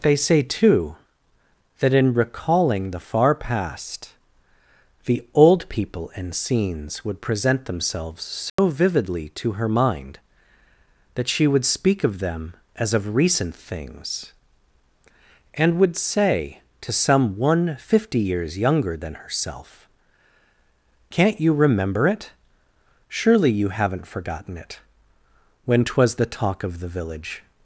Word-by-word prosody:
They 145 -1 +4
say, 150 +2 +4
too, 135 - +2 0.8
that 135 -1 +2
in 130 -1 +5
recalling 120 - 0
the 90 - -8
far 125 - +2
past, 120 -5 -7 0.9
the 120 -1 -1
old 165 +4 +7
people 95 -6 -7
and 90 -3 -9
scenes 90 - -3
would 100 -2 -6
present 130 +4 0
themselves 85 -3 -5
so 195 0 -1
vividly 130 - 0
to 115 +9 -5
her 110 +2 -3
mind 110 - -1 1.0
that 125 0 -4
she 150 +4 +3
would 140 -3 +2
speak 190 +8 +2
of 100 -4 0
them 85 -3 -7 0.2
as 115 -1 -2
of 105 -1 -1
recent 135 - +2
things, - - -10 1.2
and 165 +3 +2
would 185 -2 +3
say 190 - 0 0.2
to - - -8
some 135 -8 +3
one 160 - +1
fifty 215 - +1
years 90 -4 -3
younger 125 - +1
than 80 0 -11
herself, - - -7 1.2
"Can't 195 +4 +2
you 160 0 +3
remember 120 - +2
it? 205 +2 -3 0.8
Surely 225 - +4
you 105 -2 -1
haven't 95 -2 -3
forgotten 85 0 -9
it 80 - -15 0.9
when 120 0 +4
'twas 120 -1 +2
the 120 - +1
talk 100 -4 -5
of 90 -4 -6
the 90 0 -9
village!" 80 -2 -9
115 Hz, 130 wpm, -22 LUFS, 90-150 Hz, 1.2 s, old